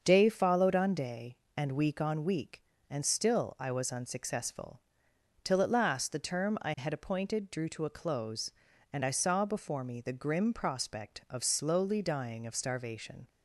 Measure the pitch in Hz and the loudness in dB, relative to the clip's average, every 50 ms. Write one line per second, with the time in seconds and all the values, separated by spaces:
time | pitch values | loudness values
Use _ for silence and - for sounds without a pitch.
0 | _ - 180 196 208 226 - - 196 180 180 180 190 190 185 185 190 196 190 151 | _ 8 8 10 8 6 6 4 4 4 6 6 4 4 4 4 2 2 0 0
1 | 135 123 120 117 120 120 123 _ _ _ _ - 147 139 131 143 151 151 139 - | -2 -4 -6 -8 -10 -12 -14 _ _ _ _ -2 -2 0 2 2 2 2 2 0
2 | 156 151 156 156 151 180 202 151 110 - - - _ _ _ _ _ _ 143 143 | -2 0 0 0 0 0 0 0 -2 -6 -14 -20 _ _ _ _ _ _ -6 -2
3 | 143 - - - - 220 240 202 127 98 - - 135 131 127 127 131 - 127 123 | 0 0 0 2 2 2 4 2 0 -2 -6 -6 -4 -2 -2 -2 -2 -2 -4 -4
4 | 123 - - 127 - - - 120 - - - - - - - - _ _ _ _ | -6 -6 -8 -8 -4 -4 -4 -2 -4 -6 -8 -8 -12 -12 -14 -20 _ _ _ _
5 | _ _ _ _ _ _ _ _ _ - 185 185 196 196 226 240 220 175 135 123 | _ _ _ _ _ _ _ _ _ 2 4 4 4 4 4 2 4 2 2 0
6 | - - - 151 - - 180 180 190 208 214 - - 151 151 - 127 156 151 - | -2 -4 -4 -6 -4 -2 -2 -2 0 0 -2 -2 -2 -4 -4 -2 -2 -4 -4 -4
7 | - - 190 185 196 196 220 214 202 190 - 156 160 160 - - 160 151 - - | -4 -4 -2 -2 0 -2 -2 -4 -4 -4 -4 -4 -4 -4 -2 -4 -4 -4 -4 -4
8 | - 170 147 120 110 110 110 110 - - _ _ _ _ _ _ _ _ - 143 | -4 -2 -2 -2 -2 -4 -4 -6 -8 -8 _ _ _ _ _ _ _ _ -4 -2
9 | 131 131 131 - - 185 180 190 208 202 214 208 - - 151 139 127 123 120 120 | 0 0 0 0 2 2 2 2 2 0 -2 -4 -4 -4 -4 -4 -4 -6 -8 -6
10 | 120 127 127 127 - 147 151 175 208 233 226 - - 170 135 120 - - - 107 | -4 -6 -6 -2 -2 0 2 2 2 2 0 0 -2 -2 -2 -2 -6 -6 -6 -10
11 | 104 - _ - - _ 127 123 - - - - 143 151 165 180 190 190 214 214 | -10 -10 _ -20 -14 _ -8 -2 0 0 0 0 2 2 2 2 2 2 0 0
12 | 190 170 151 139 127 117 113 113 113 113 - - - 131 127 123 123 117 113 107 | 0 0 -2 -2 -2 -6 -6 -8 -8 -6 -6 -4 -2 -2 -4 -2 -4 -6 -8 -8
13 | - - 127 135 131 - _ _ | -10 -14 -14 -16 -16 -18 _ _